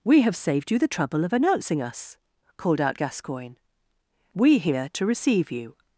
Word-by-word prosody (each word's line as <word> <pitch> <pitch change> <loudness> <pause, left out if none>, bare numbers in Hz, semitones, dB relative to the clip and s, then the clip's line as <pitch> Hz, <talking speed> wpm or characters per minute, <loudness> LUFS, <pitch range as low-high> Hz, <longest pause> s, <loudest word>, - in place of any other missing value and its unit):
"We 290 +7 +7
have 230 -6 +1
saved 145 -1 -3
you 235 - +2
the 315 - +3
trouble 155 - -2
of 175 - -4
announcing 255 - +1
us," 120 -1 -10 0.4
called 160 -4 0
out 135 -2 -1
Gascoigne. 130 -3 -7 0.8
"We 270 +7 +6
here 135 -8 -2
to 190 - -2
receive 230 - +1
you." 120 -2 -9
165 Hz, 170 wpm, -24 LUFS, -, 0.8 s, We